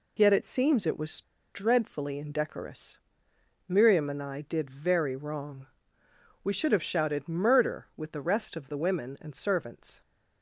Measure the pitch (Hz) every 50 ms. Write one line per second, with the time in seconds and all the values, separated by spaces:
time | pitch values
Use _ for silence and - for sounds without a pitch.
0 | _ _ _ - 208 208 202 185 - - - - 254 294 311 220 - 165 - -
1 | 151 156 - - _ _ _ _ _ _ _ - 196 220 247 247 233 - - -
2 | 143 143 139 143 151 147 143 151 151 - - - 92 73 - - - - - _
3 | _ _ _ _ _ _ _ _ _ _ _ _ _ - 180 196 226 226 202 160
4 | 147 143 143 143 143 139 139 147 147 _ - 160 151 131 131 139 147 180 180 175
5 | 156 139 131 135 147 147 151 147 143 147 139 135 135 _ _ _ _ _ _ _
6 | _ _ _ _ _ _ _ _ _ 196 202 - - 311 233 175 - - - 170
7 | 156 151 147 143 - - 165 170 190 226 262 262 202 127 87 - - _ _ -
8 | 156 156 - 151 135 165 196 233 - - - 165 135 - 147 143 156 180 196 156
9 | 120 127 139 - - 156 - - - 202 196 170 - 117 - _ - - - -
10 | _ _ _ _ _ _ _ _